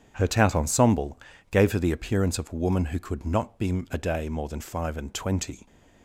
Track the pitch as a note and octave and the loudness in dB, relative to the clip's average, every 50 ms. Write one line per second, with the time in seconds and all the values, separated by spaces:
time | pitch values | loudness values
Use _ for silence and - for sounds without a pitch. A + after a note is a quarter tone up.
0 | _ _ _ - G2 F2 - A#2 A2 G2 - E2 D2+ D#2 - - B2 A#2 G#2+ D2+ | _ _ _ 0 0 2 4 4 4 4 4 2 0 0 2 4 6 6 4 2
1 | C#2+ D2 - _ - - - - _ _ - G2 G2+ G2+ - F#2+ E2+ E2+ D#2 - | 0 -6 -10 _ -20 -20 -20 -20 _ _ 4 4 4 4 4 2 2 0 0 -2
2 | - - A2 G2 G2 F2+ E2 - D#2+ - - D#2+ E2+ F2+ F#2+ F#2 F2 C#2+ E2 F2+ | -2 -2 0 2 2 2 0 -4 -8 -8 -6 -2 0 2 2 2 0 0 -4 -6
3 | - - F2+ D2+ F2 E2 D#2+ A2 - - _ _ G#2+ F#2 F2+ F#2 - - - D#2 | -6 -6 -8 -6 -4 0 0 0 -2 -2 _ _ -4 -2 -2 -2 -4 -6 -8 -4
4 | - F2+ D#2+ D#2+ D#2 D#2 D#2 D#2 D2 D2 D2+ D2 - - - E2+ E2+ D#2+ D2+ D2+ | -4 -2 -4 -2 -4 -6 -6 -6 -6 -6 -8 -10 -10 -8 -6 -6 -4 -4 -6 -6
5 | C#2+ C#2+ - - - G2 F#2+ F#2 - - - - - _ _ _ _ _ _ _ | -10 -10 -12 -6 -4 -2 -2 -2 -4 -6 -12 -16 -20 _ _ _ _ _ _ _